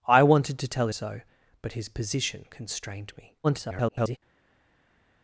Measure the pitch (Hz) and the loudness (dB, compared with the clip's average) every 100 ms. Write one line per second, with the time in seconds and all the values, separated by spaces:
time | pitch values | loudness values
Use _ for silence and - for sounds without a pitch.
0 | - 127 143 151 135 131 135 131 117 107 | 6 8 8 6 4 -6 -6 -2 -2 -4
1 | 104 104 - _ _ _ 113 113 107 - | -10 -12 -16 _ _ _ -10 -10 -10 -8
2 | 107 135 - 98 - - 113 - - 101 | -4 -4 -4 -8 -20 -16 -12 -10 -10 -14
3 | 104 - - _ 151 139 - 107 117 - | -14 -18 -20 _ -2 -2 -6 -2 -2 0
4 | 113 123 _ _ _ _ _ _ _ _ | -2 -4 _ _ _ _ _ _ _ _
5 | _ _ | _ _